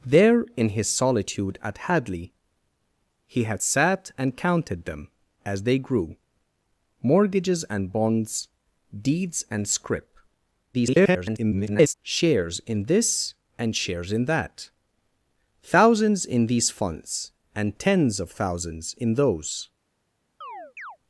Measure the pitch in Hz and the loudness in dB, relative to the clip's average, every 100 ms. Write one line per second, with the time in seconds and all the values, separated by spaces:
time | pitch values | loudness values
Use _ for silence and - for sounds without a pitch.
0 | 123 151 214 233 - - 113 104 101 - | 6 6 8 4 0 0 0 0 -2 0
1 | 127 120 95 - 98 - 107 - - 170 | 2 2 -2 -4 -6 -6 -10 -8 0 0
2 | 113 90 87 _ _ _ _ _ _ _ | 0 -8 -10 _ _ _ _ _ _ _
3 | _ _ _ 123 113 101 - 135 165 190 | _ _ _ -4 -2 -2 -2 2 2 0
4 | - - 131 123 180 175 - 87 85 76 | -6 -4 -4 -2 0 0 -2 -8 -8 -12
5 | - _ _ _ 101 101 107 135 131 123 | -14 _ _ _ -8 -4 0 -2 0 -2
6 | 82 85 _ _ _ _ _ _ _ _ | -2 -10 _ _ _ _ _ _ _ _
7 | 120 175 208 190 180 175 - 104 92 107 | 2 4 4 0 0 -2 -2 -4 -2 0
8 | 113 113 110 - - _ _ _ _ 104 | 0 0 -2 -8 -12 _ _ _ _ -6
9 | 135 165 190 - - 104 101 - - 98 | -2 -2 -2 -6 -6 -6 -4 -6 -4 -6
10 | _ _ _ _ _ _ _ 123 120 147 | _ _ _ _ _ _ _ 0 4 4
11 | 190 180 90 110 110 95 107 104 147 - | 4 2 0 0 0 0 0 4 4 2
12 | - - 170 120 85 87 - 107 104 196 | -6 0 2 2 0 -6 -4 -4 2 2
13 | 233 - - - _ - 117 104 - 87 | 2 -2 -6 -10 _ -6 -4 -2 -4 -6
14 | 87 110 123 160 92 - - _ _ _ | -4 -2 0 -2 -4 -12 -20 _ _ _
15 | _ _ _ _ _ _ - 170 226 220 | _ _ _ _ _ _ 2 6 6 6
16 | 214 196 - 120 113 120 - - 98 78 | 2 0 0 0 2 2 0 -2 -6 -6
17 | - - - _ _ 104 104 - 196 196 | -10 -10 -12 _ _ -4 -4 -2 0 2
18 | 135 98 87 - 98 87 85 82 80 - | 2 0 -8 -4 -4 -4 -6 -10 -12 -6
19 | 117 113 139 82 - - - _ _ _ | -2 2 2 0 -6 -12 -14 _ _ _
20 | _ _ _ _ - 906 622 508 - 784 | _ _ _ _ -16 -16 -16 -16 -18 -16